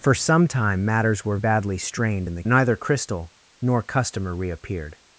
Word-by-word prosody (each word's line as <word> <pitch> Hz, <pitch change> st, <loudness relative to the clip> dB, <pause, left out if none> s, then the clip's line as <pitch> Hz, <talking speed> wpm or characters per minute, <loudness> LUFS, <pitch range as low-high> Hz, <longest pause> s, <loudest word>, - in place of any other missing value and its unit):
For 135 Hz, -2 st, +5 dB
some 165 Hz, +5 st, +5 dB
time 105 Hz, -, 0 dB
matters 110 Hz, -1 st, +1 dB
were 105 Hz, -1 st, -2 dB
badly 105 Hz, -2 st, 0 dB
strained 100 Hz, -2 st, -2 dB
in 85 Hz, -, -6 dB
the 85 Hz, -, -9 dB
Neither 125 Hz, -1 st, +5 dB
crystal 100 Hz, -, -3 dB, 0.3 s
nor 125 Hz, -3 st, +1 dB
customer 95 Hz, -9 st, -2 dB
reappeared. 85 Hz, -3 st, -7 dB
105 Hz, 160 wpm, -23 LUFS, 95-120 Hz, 0.3 s, For